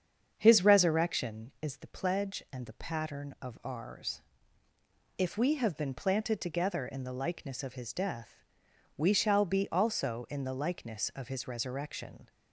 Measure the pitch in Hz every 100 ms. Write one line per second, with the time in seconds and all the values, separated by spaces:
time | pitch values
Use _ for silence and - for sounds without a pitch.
0 | _ _ _ _ 220 220 190 202 170 160
1 | 170 - 117 107 117 _ 151 - - -
2 | 185 196 196 - - 127 127 - - 160
3 | 156 143 143 139 127 120 135 120 120 120
4 | 135 - _ _ _ _ _ _ _ _
5 | _ - 185 - 254 302 233 151 143 131
6 | 190 202 220 214 175 170 185 165 127 135
7 | 127 127 139 175 139 127 131 123 120 -
8 | 190 117 110 - _ _ _ _ _ -
9 | 165 208 214 202 190 196 196 180 226 -
10 | 131 117 - 143 131 131 156 175 117 107
11 | - - 127 135 - 120 131 131 147 -
12 | - - 113 _ _